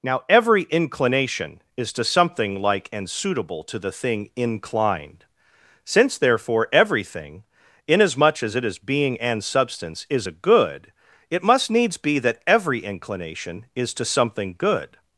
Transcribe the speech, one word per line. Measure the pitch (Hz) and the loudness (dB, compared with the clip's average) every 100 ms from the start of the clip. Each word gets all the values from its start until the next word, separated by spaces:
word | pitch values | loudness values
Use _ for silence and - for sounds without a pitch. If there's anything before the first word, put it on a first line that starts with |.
Now | 131 131 - | -2 -4 4
every | 220 233 208 | 4 6 2
inclination | 175 165 160 - 127 131 131 - 78 - _ - | 2 -2 -2 0 0 2 -2 -6 -10 -12 _ -8
is | 113 | -6
to | - | -4
something | 113 180 175 - 104 98 | 0 2 2 2 -4 0
like | 101 98 - | 0 0 -4
and | 107 92 | -10 -8
suitable | - 196 151 82 82 | -6 -4 -4 -4 -10
to | - 107 | -10 -8
the | 95 | -8
thing | - 127 107 104 | -4 -4 -4 -6
inclined. | - 120 110 - 113 107 87 73 - _ _ _ _ _ _ | -4 -4 -4 -4 0 0 0 -8 -20 _ _ _ _ _ _
Since, | - 202 254 - | 0 4 4 2
therefore, | 131 113 - 113 110 | 2 2 0 0 4
everything, | 147 214 131 - 82 73 80 _ _ _ _ - | 4 4 0 -4 -12 -14 -20 _ _ _ _ 0
inasmuch | 175 202 127 151 151 | 4 4 4 2 4
as | 110 | -4
it | 117 | -2
is | 117 92 | -4 -6
being | - 143 139 123 | -4 -2 0 -2
and | 120 110 | -4 -4
substance, | - 135 127 - 82 80 - | 0 0 0 -4 -12 -12 -6
is | 135 | -4
a | 95 | -4
good, | 80 185 226 92 69 _ _ _ _ _ | -6 4 4 4 -4 _ _ _ _ _
it | 175 | -2
must | 196 262 - | 2 2 2
needs | 226 233 - | 0 0 -2
be | 147 147 | -2 0
that | 120 - - | 0 0 2
every | 226 175 123 | 2 2 -4
inclination | 98 95 - 98 82 78 - 87 117 | -6 -10 -8 -8 -8 -10 -10 -12 -10
is | - 120 | -6 -6
to | - | -6
something | 120 - 117 - 95 90 | -2 0 0 -2 -8 -4
good. | 190 156 67 _ _ | -2 -2 -6 _ _